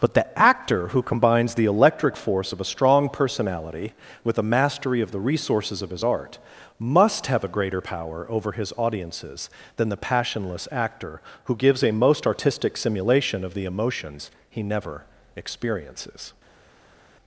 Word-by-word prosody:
But - - +2
the - - +1
actor 90 -1 +5
who 125 - +1
combines 115 0 +3
the 115 -1 +2
electric 105 0 +4
force 95 0 -2
of 95 - -7
a - - -5
strong 135 +9 +4
personality 105 - -3 0.3
with 115 -1 -1
a - - +1
mastery 130 +2 +1
of 110 - -4
the 100 - -6
resources 110 - -1
of - - -7
his 90 -2 -5
art - - -2 0.4
must 190 - +4
have 120 -6 0
a - - -2
greater 95 -1 -3
power 85 -2 -9
over 110 -2 -3
his 105 -3 -6
audiences 110 -8 -5 0.3
than 115 -1 +1
the 100 - -3
passionless 110 -8 -3
actor - - -5 0.2
who 125 - -2
gives 130 +2 +4
a - - +4
most 130 +7 +3
artistic 140 -4 0
simulation 110 0 +1
of 95 -1 -8
the 100 -1 -5
emotions 95 - -5 0.2
he 110 - -7
never 100 -8 -6 0.3
experiences. - - -8
110 Hz, 155 wpm, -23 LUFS, 95-125 Hz, 0.4 s, actor